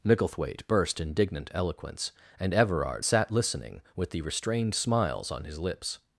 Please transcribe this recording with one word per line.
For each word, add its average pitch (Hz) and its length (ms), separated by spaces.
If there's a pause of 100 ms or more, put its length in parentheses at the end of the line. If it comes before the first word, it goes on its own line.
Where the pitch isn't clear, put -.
Micklethwaite 95 640
burst 98 320
indignant 78 540
eloquence, - 580 (280)
and 92 140
Everard 78 520
sat 110 320
listening 65 500 (120)
with 90 160
the 85 100
restrained 110 540
smiles 92 560
on 64 140
his 76 140
lips. - 400 (200)